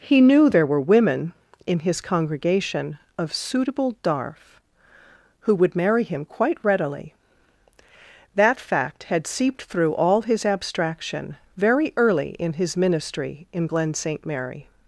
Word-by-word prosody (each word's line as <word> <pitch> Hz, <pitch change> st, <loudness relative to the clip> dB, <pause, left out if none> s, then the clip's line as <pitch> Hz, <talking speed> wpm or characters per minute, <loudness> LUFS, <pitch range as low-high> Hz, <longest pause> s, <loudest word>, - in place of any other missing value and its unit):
He 280 Hz, -2 st, +5 dB
knew 280 Hz, +3 st, +8 dB
there 170 Hz, -, +5 dB
were 145 Hz, 0 st, +1 dB
women 200 Hz, -, +3 dB, 0.4 s
in 180 Hz, -2 st, 0 dB
his 175 Hz, 0 st, -2 dB
congregation 160 Hz, -2 st, -2 dB, 0.2 s
"of 165 Hz, -3 st, -3 dB
suitable 260 Hz, -2 st, -2 dB
darf" -, -, -5 dB, 0.8 s
who 215 Hz, -, +3 dB
would 180 Hz, -3 st, +2 dB
marry 210 Hz, +7 st, +2 dB
him 150 Hz, -8 st, -7 dB
quite 245 Hz, -, -1 dB
readily. 165 Hz, -7 st, -1 dB, 1.2 s
That 220 Hz, +5 st, +4 dB
fact -, -, -3 dB
had -, -, -2 dB
seeped 265 Hz, 0 st, -2 dB
through 165 Hz, -5 st, -1 dB
all 190 Hz, +7 st, +3 dB
his 225 Hz, -2 st, 0 dB
abstraction 165 Hz, -7 st, -3 dB, 0.2 s
very 240 Hz, +10 st, +2 dB
early 220 Hz, -12 st, +2 dB
in 170 Hz, -1 st, -3 dB
his 170 Hz, 0 st, -3 dB
ministry 165 Hz, -3 st, -2 dB
in 170 Hz, -3 st, -2 dB
Glen 160 Hz, -1 st, -2 dB
Saint 155 Hz, 0 st, -5 dB
Mary. 135 Hz, 0 st, -8 dB
180 Hz, 135 wpm, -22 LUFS, 155-225 Hz, 1.2 s, knew